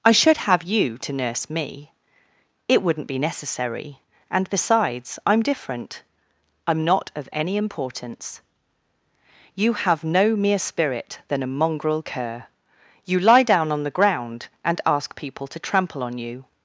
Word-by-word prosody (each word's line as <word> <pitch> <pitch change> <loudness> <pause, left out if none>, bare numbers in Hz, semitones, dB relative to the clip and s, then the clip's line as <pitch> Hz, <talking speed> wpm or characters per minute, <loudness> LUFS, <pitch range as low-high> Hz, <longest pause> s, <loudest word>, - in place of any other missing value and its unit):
I 225 - +9
should 315 +8 +7
have 180 -3 +3
you 175 - 0
to 140 - -6
nurse 125 +1 -3
me. 150 -2 -6 0.8
It - - +5
wouldn't 160 -4 -1
be 135 -1 -3
necessary. 140 -2 -4 0.3
And 185 0 0
besides, 190 - +1
I'm 220 +2 +4
different; 135 - -5 0.6
I'm 160 -1 +1
not 185 +3 +2
of 145 -3 -8
any 160 +6 -2
importance." 135 - -6 1.1
"You 225 +4 +2
have 170 -6 +1
no 185 +7 +3
mere 205 -1 +2
spirit 145 -8 -3
than 140 -2 -1
a - - -3
mongrel 155 +3 -1
cur. 120 -6 -7 0.6
You 185 0 +1
lie 235 +6 +8
down 175 -9 +3
on 150 -1 -1
the 145 - -2
ground 120 -12 0 0.2
and 170 +1 0
ask 145 0 0
people 140 -1 -9
to 165 +4 -11
trample 180 -7 -1
on 125 0 -5
you." 120 +2 -9
155 Hz, 150 wpm, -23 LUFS, 135-190 Hz, 1.1 s, I